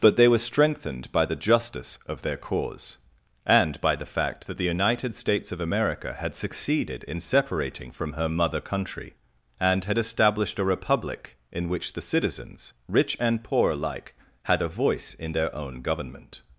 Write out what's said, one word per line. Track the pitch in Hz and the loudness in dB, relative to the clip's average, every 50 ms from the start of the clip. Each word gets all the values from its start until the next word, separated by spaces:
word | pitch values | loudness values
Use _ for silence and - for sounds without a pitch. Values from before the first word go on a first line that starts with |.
But | - 110 98 | 8 8 8
they | 117 120 | 8 6
were | 120 117 113 | 8 6 4
strengthened | - - - - 147 151 151 - - 78 65 64 - - - | 2 0 2 4 4 4 2 -2 -6 -8 -6 -6 -10 -2 0
by | 85 82 | 0 2
the | 82 82 | 2 -2
justice | 71 - 107 113 117 113 - - 65 - - - - - | -4 4 4 4 4 4 -4 -8 -8 -8 -10 -12 -12 -8
of | - 78 67 - | -8 -8 -4 -4
their | 78 71 | -6 -6
cause, | - - - 98 87 71 60 50 50 - - - _ _ _ _ _ _ _ _ _ _ | -6 -4 -2 -2 -2 -2 -2 -6 -10 -12 -14 -14 _ _ _ _ _ _ _ _ _ _
and | - 113 117 92 78 71 - | 4 4 4 4 2 -2 0
by | - 80 76 | 0 0 0
the | 71 73 | 0 -4
fact | - - - 76 69 - - - | -4 -2 -2 -2 -2 -2 -8 -10
that | - 90 | -10 -4
the | 87 90 87 85 | -2 0 0 0
United | 87 98 107 120 120 - 123 110 | 2 0 0 0 0 -4 -6 -4
States | - - - 104 104 - - | -2 0 0 0 0 -2 -4
of | 98 82 | -4 -4
America | 85 82 95 110 110 87 76 - - 64 - | -2 -2 0 0 0 0 -2 -4 -8 -10 -8
had | - 82 82 78 | -6 -6 -2 -2
succeeded | - - - - - - - 151 156 120 80 65 60 - | -2 -2 0 -2 -2 0 0 0 0 -2 -4 -6 -8 -8
in | - 80 85 | -6 -6 -4
separating | - - - 135 135 - 95 80 71 65 - - 62 62 | -2 2 2 2 2 2 -2 -2 -2 -2 -4 -6 -8 -8
from | - - 82 76 71 | -8 -6 -6 -6 -2
her | 80 82 | -2 -2
Mother | 80 80 85 85 80 73 76 | 0 2 2 2 2 0 -4
Country, | - - 101 98 95 - - - - - - _ _ _ _ _ _ _ _ _ | -4 -2 -4 -4 -4 -4 -8 -10 -12 -12 -16 _ _ _ _ _ _ _ _ _
and | 92 92 95 95 92 | 2 2 2 2 0
had | 98 104 113 | 0 0 0
established | 110 - - - 110 107 107 107 104 - - | 0 0 2 4 4 4 4 2 -2 -2 0
a | - 95 | -2 0
Republic | 95 92 90 - - 139 123 92 71 58 - - - - _ _ _ | 0 0 -2 2 0 0 0 0 -6 -8 -8 -12 -20 -20 _ _ _
in | - 87 87 85 | -4 -4 -2 0
which | 90 87 - - - | -2 -2 -2 -6 -6
the | 85 | -4
citizens, | - - - 165 - 90 - - 60 52 50 - - - - _ _ | -2 0 0 2 0 0 -4 -4 -10 -12 -12 -14 -14 -14 -14 _ _
rich | - 92 127 151 - - - | 2 2 2 2 2 -2 -2
and | 123 117 117 113 113 | 0 0 0 -2 -2
poor | - 139 127 107 87 | 0 2 4 4 4
alike, | 78 71 73 76 67 - - - _ _ - _ _ _ _ | 2 0 -2 -4 -4 -6 -12 -14 _ _ -20 _ _ _ _
had | - 90 85 85 | 0 2 2 2
a | 80 | -2
voice | 82 104 135 131 82 69 - - - | 0 0 0 2 2 0 -4 -8 -8
in | - 80 80 | -6 -6 -2
their | 80 82 80 - - | 0 0 0 0 -2
own | 76 73 67 64 62 | -6 -8 -8 -8 -6
government. | - 82 80 80 71 64 64 71 73 - - - _ _ - | -2 -2 -2 -2 -4 -10 -10 -14 -14 -16 -16 -16 _ _ -20